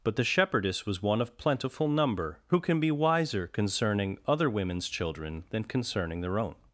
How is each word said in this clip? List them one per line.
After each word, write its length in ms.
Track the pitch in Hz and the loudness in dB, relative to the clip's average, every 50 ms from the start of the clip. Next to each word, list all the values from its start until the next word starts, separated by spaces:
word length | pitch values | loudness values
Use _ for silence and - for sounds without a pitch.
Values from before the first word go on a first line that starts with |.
| _ | _
But 120 | 117 104 | 0 0
the 80 | - 120 | 2 0
shepherdess 600 | - - 185 190 190 - 113 95 95 92 - - | 2 4 2 2 4 2 0 0 0 -2 -2 -4
was 160 | 104 98 90 | -4 -4 -2
one 200 | 98 104 107 113 | 0 0 2 2
of 160 | 120 - - | 0 -2 -4
plentiful 500 | - - 156 135 120 - 131 - - 156 | -2 0 0 0 2 -2 -8 -2 -2 0
number 520 | 147 147 156 151 135 107 90 82 78 76 - _ | 0 2 2 2 2 2 -2 -4 -6 -6 -12 _
who 120 | _ 175 175 | _ 0 0
can 200 | - - 170 160 | 2 2 2 2
be 100 | 156 156 | 2 2
wiser 560 | 151 143 156 156 165 165 165 143 - 98 87 | 2 2 2 2 2 2 0 0 -2 -4 -4
concerning 720 | - - - 104 98 - - 117 107 104 101 98 95 95 - _ | -2 0 0 0 0 2 0 2 2 2 2 0 -2 -4 -4 _
other 240 | - 143 156 165 139 | 0 2 2 2 0
women's 400 | 104 104 95 90 90 90 87 - | 2 0 0 0 -2 -4 -4 -4
children 540 | - - 90 82 76 78 78 78 78 80 85 - | -4 -2 -4 -4 -4 -4 -6 -6 -8 -8 -8 -4
than 120 | - 110 107 | -4 -4 -4
concerning 580 | - - 127 120 - - 104 87 82 82 87 | -2 -2 -4 -2 -2 -2 -2 -2 -2 -4 -4
their 180 | 87 90 92 | -2 -2 -2
own. 180 | 107 110 87 - - - - | -2 -2 -4 -6 -12 -20 -20